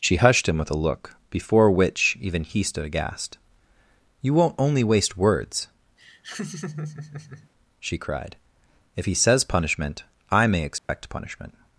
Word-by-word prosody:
She 90 - +3
hushed 125 +2 +6
him 80 - 0
with 75 -2 -5
a 75 - -1
look 80 +1 -4
before 110 -1 +4
which 95 -2 +3
even 90 -4 -4
he 95 +6 -3
stood 75 -6 -4
aghast. 75 - -6 0.8
"You 135 +2 -1
won't 170 +1 +4
only 135 -1 +2
waste 110 -4 +2
words," - - 0 2.1
she - - -5
cried. - - -9 0.6
"If - - -7
he 95 - -2
says 125 +6 +5
punishment, 75 -3 -2 0.3
I 110 +4 +5
may 90 -7 +1
expect 70 - -8
punishment." - - -13
95 Hz, 135 wpm, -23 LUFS, 80-115 Hz, 2.1 s, hushed